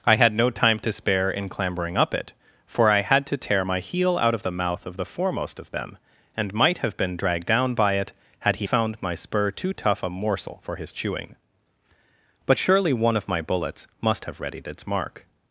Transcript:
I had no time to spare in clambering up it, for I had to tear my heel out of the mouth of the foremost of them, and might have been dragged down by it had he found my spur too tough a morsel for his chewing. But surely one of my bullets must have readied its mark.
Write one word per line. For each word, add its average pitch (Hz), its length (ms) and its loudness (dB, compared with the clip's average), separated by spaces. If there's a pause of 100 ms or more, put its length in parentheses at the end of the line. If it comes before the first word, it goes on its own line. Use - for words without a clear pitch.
I 113 120 6
had 113 180 6
no 117 160 4
time 113 300 2
to 113 120 -2
spare 95 380 0
in 98 200 -4
clambering 87 480 -2
up 127 160 2
it, - 200 -6 (320)
for 113 240 4
I 104 120 6
had 139 260 4
to 143 100 -2
tear 98 260 0
my 92 160 0
heel 180 380 -2
out 117 160 2
of 107 100 -4
the 92 80 -2
mouth 90 340 -2
of 90 120 -10
the 95 80 -4
foremost 147 540 -6
of - 120 -14
them, - 260 -6 (380)
and 104 180 -4
might 139 260 2
have 110 180 -4
been 90 200 -2
dragged 85 280 -2
down 123 300 0
by 104 200 2
it 98 180 -2 (260)
had 104 160 0
he 101 120 -4
found 110 380 0
my 90 120 -2
spur 104 360 -2
too 185 220 -6
tough - 320 0
a 92 60 -2
morsel 95 520 -4
for 85 140 -6
his 82 160 -10
chewing. - 440 -6 (1080)
But 131 120 4
surely 190 340 2
one 113 240 2
of 104 120 -2
my 85 120 0
bullets 87 480 -4 (140)
must 110 240 0
have 76 140 -10
readied 71 280 -8
its - 180 -12
mark. 98 400 -4 (240)